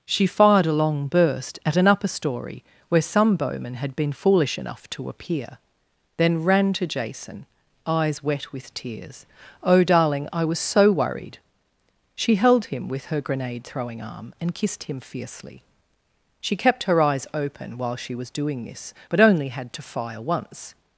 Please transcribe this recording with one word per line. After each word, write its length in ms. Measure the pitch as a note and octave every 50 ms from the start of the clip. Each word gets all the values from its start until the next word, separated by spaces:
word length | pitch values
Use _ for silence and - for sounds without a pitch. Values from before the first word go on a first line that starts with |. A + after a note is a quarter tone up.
| _
She 220 | - - - G3+
fired 380 | F3+ - - G#3 G#3 G#3 G3 F3
a 80 | D#3+ D3+
long 340 | D3+ D#3 D#3 D3+ C#3+ C#3
burst 520 | C3+ - F3 F3 D3+ B2+ C3 - - - - _
at 120 | D#3+ C#3
an 100 | F3+ F3+
upper 200 | G3 G3+ G3 -
story 560 | G3 - - - D3+ B2 A#2+ B2 - - B2 _ _ _ _ _ _
where 120 | F3 E3
some 340 | D#3 - - G#3 G#3+ A3+ G3+
bowmen 400 | - D3 B2 - C3 B2+ B2 B2
had 200 | A#2 C#3 C3+ C3
been 160 | - D3+ C#3+
foolish 460 | C#3 - - G3 G3 F3+ D3 A#2+ -
enough 320 | - B2+ - A#2 - - -
to 180 | - - B2+ C3
appear, 500 | - _ - - F3 D3 A#2+ - - _ _ _ _ _ _ _ _ _ _ _ _
then 260 | - E3 E3 E3+ D#3+ D#3+
ran 300 | F3+ F#3+ G3 G3 G3 F#3+
to 140 | - F#3
Jason, 580 | D#3 - C3+ A#2 A2+ - - - - - G2+ - _ _ _ _ _ _ _ _
eyes 380 | E3 E3 D#3+ D#3 D#3 D3 - -
wet 280 | D3 D3 C#3 - -
with 220 | - C3 - - _
tears. 520 | - - B2 A2+ G2+ F#2 - - - - _ _ _ - - - _ -
"Oh, 200 | - F3+ F#3 F3+
darling, 440 | E3+ F3+ E3+ E3 D3+ C#3+ C#3 C#3+ - -
I 120 | E3+ E3
was 140 | D#3 E3 -
so 320 | - - - G#3 G3+ G#3
worried." 480 | G3 D3+ B2 - - - - - - - _ _ _ _ _ _ _ _ _ _ _ _ _ _ _
She 200 | - - - A3+
held 300 | F#3 G#3+ B3 B3 A#3+ G#3
him 220 | - - B2 A#2
with 180 | A#2+ C3 C#3 -
her 160 | - D#3+ D3
grenade 420 | C3+ - C#3 C3+ C3 B2 A#2+ A#2+ -
throwing 380 | - - C3+ A#2+ A#2+ A#2 A2+
arm 320 | A2 - - - G#2+ B2 - _
and 140 | E3 F3 -
kissed 280 | - - G3+ - - -
him 160 | - C#3+ C3
fiercely. 640 | - - - B2+ A#2 - - - - - - B2+ _ _ _ _ _ _ _ _ _ _ _ _ _ _ _ _
She 160 | - - G3+
kept 280 | F3+ - B3+ A#3+ - -
her 180 | - F3 E3
eyes 260 | D#3 D3 C#3 C3+ - - -
open 440 | D#3 C#3+ C#3+ _ - B2+ A2 A#2
while 180 | B2 B2 A#2+ A#2+
she 200 | A#2+ - - B2
was 140 | A#2+ B2 -
doing 360 | _ D3+ D3 D3+ C#3+ B2 A2+
this 280 | - - - - - _ - - _
but 120 | - F#3
only 280 | A3 A3 G3 D#3+ C#3 C3+
had 240 | A#2+ C#3 B2 B2 -
to 80 | -
fire 380 | - - - C3+ A#2 A#2 A2+ A2+
once. 540 | A2+ C#3+ E3+ C#3+ - - - - - - _ _ _ _ _